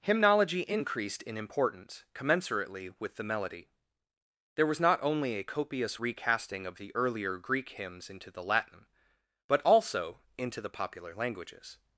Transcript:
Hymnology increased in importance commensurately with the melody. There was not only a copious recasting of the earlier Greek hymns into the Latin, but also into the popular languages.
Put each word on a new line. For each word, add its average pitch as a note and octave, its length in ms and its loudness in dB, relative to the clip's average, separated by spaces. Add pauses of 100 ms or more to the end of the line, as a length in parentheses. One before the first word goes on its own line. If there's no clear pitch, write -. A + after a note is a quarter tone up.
Hymnology G#3 600 4
increased B2 600 -4
in A2 140 -8
importance A2 680 -2 (100)
commensurately G#2 840 -2
with - 180 -6
the A2+ 60 -8
melody. G#2 460 -4 (840)
There D#3 100 4
was D3+ 140 0
not E3+ 240 6
only C#3+ 320 2
a G2 80 -4
copious C3 580 -4
recasting A2+ 680 -2
of F2+ 100 -8
the G2+ 180 -14
earlier A2 420 0
Greek B2+ 340 -2
hymns F2+ 380 -10
into F#2+ 220 -14
the F2+ 120 -12
Latin, G2+ 440 0 (600)
but C#3 140 4
also G#2+ 560 4 (180)
into B2 240 -4
the G#2 100 -6
popular F2 440 -8
languages. G#2 640 -8 (200)